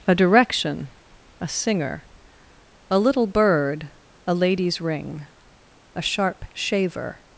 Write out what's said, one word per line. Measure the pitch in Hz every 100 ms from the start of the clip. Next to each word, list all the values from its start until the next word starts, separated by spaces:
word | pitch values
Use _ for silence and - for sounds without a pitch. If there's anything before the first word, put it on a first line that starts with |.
| -
A |
direction, | 180 180 220 247 - 156 147 143 - _ - - -
a | 170
singer, | - - 202 139 73 - - - _ - - _ - -
a | 190
little | 226 269 220
bird, | 214 214 160 139 156 151 - _ -
a | -
lady's | 175 180 185 175 165
ring, | 165 151 139 143 143 _ _ _ _ _ _
a | -
sharp | - - 190 - -
shaver. | - - 202 185 - 123 - _